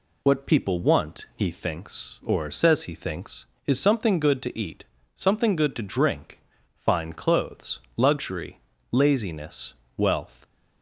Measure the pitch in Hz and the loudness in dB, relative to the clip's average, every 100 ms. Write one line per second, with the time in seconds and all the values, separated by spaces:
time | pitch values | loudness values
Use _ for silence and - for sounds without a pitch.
0 | _ _ 139 139 - 151 - 90 110 156 | _ _ 2 2 2 2 2 0 4 2
1 | 78 - - - 92 - 87 80 101 - | 0 -10 -18 -4 -4 -2 -6 -6 -10 -10
2 | - - - 95 76 - 170 156 - 85 | -12 -10 -2 -2 0 2 4 4 -2 -6
3 | 87 80 104 - - _ - 131 202 220 | -6 -6 -10 -16 -18 _ -2 2 4 2
4 | 226 180 147 131 131 - 90 - - _ | 2 2 2 0 -4 -4 -6 -8 -20 _
5 | _ _ 190 214 226 165 147 123 101 127 | _ _ 0 2 0 2 0 -2 -4 0
6 | 147 76 71 - _ _ _ _ - 87 | 0 0 -10 -20 _ _ _ _ 0 0
7 | 82 - - 160 76 - - - _ - | -2 -4 0 0 0 -10 -12 -12 _ 0
8 | 131 151 - 90 80 - _ _ _ 127 | 2 2 -4 -6 -8 -14 _ _ _ 2
9 | 143 135 101 76 78 - - - _ - | 2 2 -2 -6 -10 -10 -12 -14 _ 0
10 | 101 80 73 - _ _ _ _ | 2 2 -4 -20 _ _ _ _